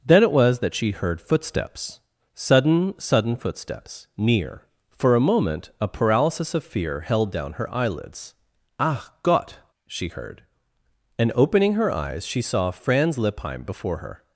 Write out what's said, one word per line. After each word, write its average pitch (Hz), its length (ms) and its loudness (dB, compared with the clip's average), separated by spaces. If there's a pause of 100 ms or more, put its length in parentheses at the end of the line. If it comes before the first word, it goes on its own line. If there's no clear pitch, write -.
Then 185 180 8
it 196 80 2
was 123 280 4
that 98 140 -2
she 110 180 -2
heard 87 300 -2
footsteps, - 760 -4 (340)
sudden 160 640 2
sudden 117 380 0
footsteps, - 720 -10 (100)
near. 104 460 0 (260)
For 123 260 2
a 120 60 4
moment 127 580 0
a 104 80 0
paralysis 123 680 0
of 160 100 -2
fear 78 380 -4
held 110 300 0
down 76 220 -6
her - 160 -8
eyelids. 101 640 -6 (460)
"Ach 143 320 -4 (100)
Gott!" - 360 0 (280)
she - 220 -8
heard. 60 360 -12 (760)
And 117 160 4
opening 196 380 4
her 208 180 0
eyes, 73 340 -4
she - 160 -4
saw 92 300 -2
Franz 135 480 0
Lippheim 78 440 -4
before 90 340 -6
her. 50 260 -14 (120)